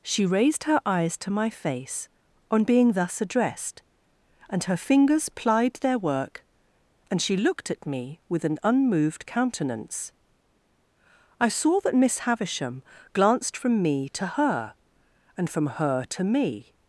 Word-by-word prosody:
She 205 Hz, -, +1 dB
raised 215 Hz, -, +3 dB
her 305 Hz, -1 st, +3 dB
eyes 175 Hz, -4 st, 0 dB
to 200 Hz, -, -7 dB
my 215 Hz, +2 st, 0 dB
face, 135 Hz, -, -6 dB, 0.4 s
on 220 Hz, 0 st, +4 dB
being 245 Hz, +1 st, +5 dB
thus 180 Hz, +1 st, -2 dB
addressed, 220 Hz, +4 st, -2 dB, 0.7 s
and 185 Hz, -4 st, -2 dB
her 185 Hz, -1 st, 0 dB
fingers 275 Hz, -, +4 dB
plied 230 Hz, +1 st, +1 dB
their 255 Hz, -2 st, 0 dB
work, 140 Hz, -, -4 dB, 0.6 s
and 190 Hz, -, 0 dB
she 195 Hz, +3 st, +1 dB
looked 210 Hz, -, -1 dB
at 170 Hz, -, -7 dB
me 140 Hz, +3 st, -7 dB
with 170 Hz, -2 st, -3 dB
an 155 Hz, -1 st, -1 dB
unmoved 210 Hz, -, +2 dB
countenance. 165 Hz, -, -3 dB, 1.3 s
I 240 Hz, -, +5 dB
saw 320 Hz, -, +2 dB
that 395 Hz, -, -1 dB
Miss 255 Hz, -1 st, +4 dB
Havisham 170 Hz, -, -3 dB, 0.3 s
glanced 220 Hz, +6 st, +3 dB
from 235 Hz, -5 st, +1 dB
me 140 Hz, -4 st, 0 dB
to 195 Hz, -, -4 dB
her, 290 Hz, +7 st, -1 dB, 0.6 s
and 175 Hz, -3 st, -2 dB
from 155 Hz, -2 st, -1 dB
her 135 Hz, -3 st, -1 dB
to 185 Hz, -, -3 dB
me. 230 Hz, -, -1 dB
200 Hz, 145 wpm, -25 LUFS, 160-245 Hz, 1.3 s, being